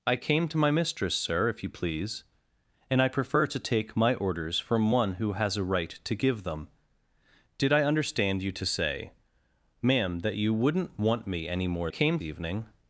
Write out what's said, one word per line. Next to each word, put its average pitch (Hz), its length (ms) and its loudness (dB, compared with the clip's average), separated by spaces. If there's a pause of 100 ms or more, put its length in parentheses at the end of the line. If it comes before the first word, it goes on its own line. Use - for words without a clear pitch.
I 123 80 4
came 156 320 0
to 160 100 -2
my 151 140 4
mistress, 151 440 0
sir, 90 340 0
if 110 120 -6
you 98 80 -6
please; 85 540 -4 (680)
and 131 120 2
I 131 60 4
prefer 139 400 0
to 135 120 -6
take 110 360 -2
my 117 200 4
orders 85 440 -2
from 110 320 2
one 110 260 2
who 104 180 -2
has 101 240 -2
a 101 60 -2
right 90 260 0
to - 260 -6
give 120 280 0
them. 78 260 -6 (880)
Did 139 160 4
I 147 100 4
understand 120 580 2
you 95 120 -2
to - 120 -6
say, 73 460 -2 (720)
ma'am, 110 380 2
that 104 160 -2
you 107 180 2
wouldn't 151 440 0
want 110 300 0
me 85 220 -4
any 90 180 0
more 85 240 -2
came 156 360 0
evening? 85 440 -6 (240)